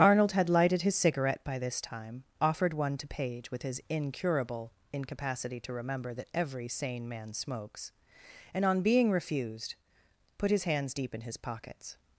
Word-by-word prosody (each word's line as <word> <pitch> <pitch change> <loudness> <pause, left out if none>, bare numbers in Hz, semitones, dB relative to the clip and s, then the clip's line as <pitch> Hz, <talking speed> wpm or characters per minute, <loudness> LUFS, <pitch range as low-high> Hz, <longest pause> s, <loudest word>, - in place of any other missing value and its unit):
Arnold 205 0 +9
had 185 -2 +3
lighted 175 +1 +6
his 200 +1 +3
cigarette 135 -8 +3
by 135 -2 -4
this 125 0 -2
time, 115 +2 -9 0.2
offered 160 +3 +4
one 145 -2 0
to 140 - -7
Page 125 -5 -5
with 125 -1 -5
his 130 -1 -3
incurable 135 -6 -1 0.2
incapacity 130 -3 -4
to 125 - -9
remember 125 0 -4
that 125 - -8
every 135 -8 -2
sane 120 -2 -4
man 110 -2 -8
smokes, 110 -2 -6 0.6
and 190 +2 +1
on 190 -1 +4
being 230 +2 +6
refused, 130 - -2 0.6
put 200 - +2
his 205 -3 +4
hands 145 -6 0
deep 135 -4 -4
in 110 - -5
his 115 0 -7
pockets. 115 -2 -10
135 Hz, 165 wpm, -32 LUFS, 120-175 Hz, 0.6 s, Arnold